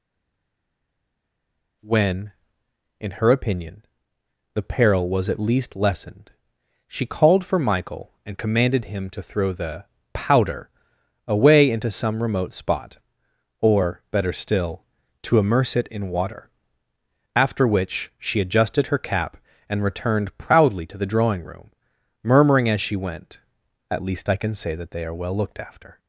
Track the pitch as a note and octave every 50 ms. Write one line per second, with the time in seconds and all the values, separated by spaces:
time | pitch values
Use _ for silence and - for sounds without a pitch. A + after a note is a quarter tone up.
0 | _ _ _ _ _ _ _ _ _ _ _ _ _ _ _ _ _ _ _ _
1 | _ _ _ _ _ _ _ _ _ _ _ _ _ _ _ _ - G#2+ A2+ A2
2 | G#2 G2 F2+ F#2 G2+ G#2 _ _ _ _ _ _ _ _ _ _ _ _ _ _
3 | G#2+ G2+ G2 - A#2 A2+ C3 C3+ - A#2 F#2+ F2+ E2 D#2+ - G#2 _ _ _ _
4 | _ _ _ _ _ _ _ _ _ _ _ G#2+ - - - - A#2+ G#2+ G2 F#2
5 | F2+ F2+ F#2+ F#2+ F#2 G2 F#2+ - G#2+ G#2 A#2+ C3 B2+ - - G2 G2+ G2+ F#2 -
6 | - - - - G#2 _ _ _ _ _ _ _ _ _ _ _ _ _ - -
7 | B2+ - - - D#3 D#3 F#3 G3 F#3 - G3 F3+ C#3+ A2 G2 F#2 F2+ - F2 F2
8 | F#2 _ _ _ _ G#2 G2 - - G#2+ A2 A2+ B2 B2+ C3 B2+ A2 F#2+ G2+ G2+
9 | F#2+ F#2+ - G2+ F#2 - - G#2+ G2 F#2+ F#2 F2+ E2+ D#2+ D2+ E2+ - _ _ _
10 | _ _ _ - - - C#3+ B2+ G#2 - D2 - - _ _ _ _ _ _ _
11 | _ _ _ _ _ - G#2+ G#2+ A#2 D3 D#3 D3+ D3 C3+ A2+ A2 - A2+ - -
12 | - A2 A2 A2 A#2 A2+ G#2+ F#2 F#2 F2 - - - - E2+ D2 - - - _
13 | _ _ _ _ _ _ _ _ _ _ _ _ - A2 G#2+ G2+ F#2 F2 - _
14 | _ _ - G2+ F#2 F#2 F2 - - - G#2+ F#2+ F2 E2 D#2+ - _ _ _ _
15 | _ _ _ _ - - B2 A2+ G2+ G2+ A#2 B2+ C3 - - B2 A#2+ - - G#2
16 | G2+ F#2 F2 F2+ F#2 G2+ F#2 - - _ _ _ _ _ _ _ _ _ _ _
17 | _ _ _ _ _ _ _ A#2+ C3+ - - - C3+ A#2 G#2 F#2+ F#2+ - - -
18 | - - _ _ - - - A2 F#2+ F#2 - A2 A2+ - - D3 C3+ - C#3+ C3+
19 | - - G2 F2+ E2 - - - _ _ _ _ _ _ G#2 G#2 G2+ G2+ - -
20 | - A#2+ A2 G#2+ G#2 F#2 _ - - - D#3 E3 D#3 C3 G2+ F2+ E2 - - F#2+
21 | G2+ G2 G#2+ A2+ A#2 A2+ G2+ F2+ E2 - - G1+ - - _ _ _ _ _ _
22 | _ _ _ _ - A2+ B2+ C#3 D3+ D3 C#3 C3+ A#2+ A2+ G#2+ G2+ - - G#2+ F#2+
23 | F#2 F#2 E2 D#2+ F2 _ - - _ _ _ _ _ _ _ _ _ _ - -
24 | F#2 F#2+ F#2 - - - F#2+ - - G#2+ G#2+ - - E2+ D#2+ E2 F2 - - E2+
25 | E2 E2 E2 E2+ F2+ F2+ F#2+ G#2 G#2 - _ - - - - - - - - _
26 | _